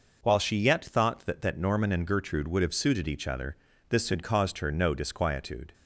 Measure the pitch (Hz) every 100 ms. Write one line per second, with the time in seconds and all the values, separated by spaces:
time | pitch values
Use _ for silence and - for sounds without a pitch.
0 | _ _ 113 104 - 107 113 160 - 123
1 | 113 - - - 95 78 92 104 104 90
2 | 85 101 - 78 73 92 87 - 143 113
3 | 80 71 - 65 65 - _ _ _ 117
4 | - 92 - 107 95 - 76 76 87 67
5 | 73 - 85 69 - 65 78 -